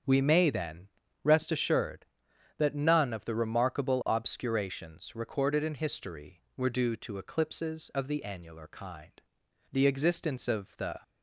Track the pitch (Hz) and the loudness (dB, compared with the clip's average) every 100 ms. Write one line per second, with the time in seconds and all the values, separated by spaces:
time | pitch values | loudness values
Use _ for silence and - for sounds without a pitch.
0 | - 135 139 165 175 107 85 82 98 _ | 4 4 6 4 4 0 -6 -8 -18 _
1 | _ _ 147 156 - 156 - 147 85 78 | _ _ 4 4 4 -2 2 0 0 -8
2 | _ _ _ _ _ _ 147 147 151 165 | _ _ _ _ _ _ 0 2 4 4
3 | 135 117 - 113 110 117 127 - 131 131 | 2 -2 -2 0 0 2 2 0 0 0
4 | - 110 110 - 123 113 98 - 82 90 | 2 0 -2 -4 -2 0 -2 -6 -12 -14
5 | - 110 117 - 135 147 156 139 156 - | -12 -8 -4 0 2 2 0 -2 -4 -4
6 | 98 80 76 - _ - 127 123 120 113 | -6 -8 -12 -18 _ -2 0 2 0 0
7 | - 98 - - 156 - 165 160 - 139 | -6 -8 -4 -2 -2 -2 -4 -4 -4 -4
8 | 135 147 104 92 82 80 80 - 95 80 | -2 -4 -4 -8 -10 -12 -14 -12 -10 -12
9 | 78 - _ _ _ _ _ 135 139 139 | -16 -20 _ _ _ _ _ 2 2 4
10 | 151 175 160 131 - 107 98 - 92 78 | 2 2 -2 -2 -2 -2 -4 -6 -6 -6
11 | - _ | -14 _